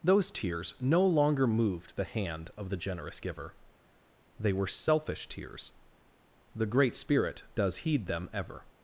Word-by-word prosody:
Those 195 +2 +6
tears 85 - -2
no 165 +9 +4
longer 150 -6 +4
moved 110 -7 0
the - - -2
hand 85 -6 -5
of 100 -3 -8
the 95 - -3
Generous 90 -1 -4
Giver. - - -8 0.8
They 105 -3 +1
were 95 0 -1
selfish 155 +6 +2
tears. - - -7 0.8
The 110 0 0
Great 125 +3 +3
Spirit - - +2
does 95 -2 +2
heed 145 - -1
them 85 +1 -4
ever. - - -7
110 Hz, 150 wpm, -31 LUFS, 90-145 Hz, 0.8 s, Those